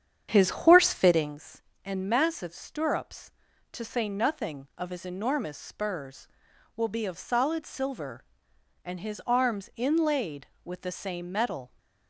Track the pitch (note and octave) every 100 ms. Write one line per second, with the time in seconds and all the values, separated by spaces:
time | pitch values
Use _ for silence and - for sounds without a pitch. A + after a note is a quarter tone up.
0 | _ _ - G#3 F#3 - - F4 - -
1 | F3+ E3 D3 D3 - - _ _ F#3+ G3
2 | F#3+ A#3+ E4 D#4+ E3+ - - - D#4 F3
3 | - - - _ _ _ _ - A3+ B3
4 | G#3+ G3 B3 - F#3 C#3+ C#3 - F3+ F3+
5 | F3+ F3+ A3+ C#4+ E3+ - - - G#3 F3
6 | C3+ - - _ _ _ _ - A3+ A3+
7 | G#3 E3 - A#3+ C#4+ D#4+ - - C4+ A3+
8 | C#3+ A#2+ _ _ _ _ _ _ F3 F3+
9 | G#3 G#3 - B3 B3+ G#3 - - B3+ E4
10 | D#4 D4 F#3 C#3+ - _ - F3+ F3+ -
11 | G3 F3 F3 G3 A#3 D3+ B2 _ _ _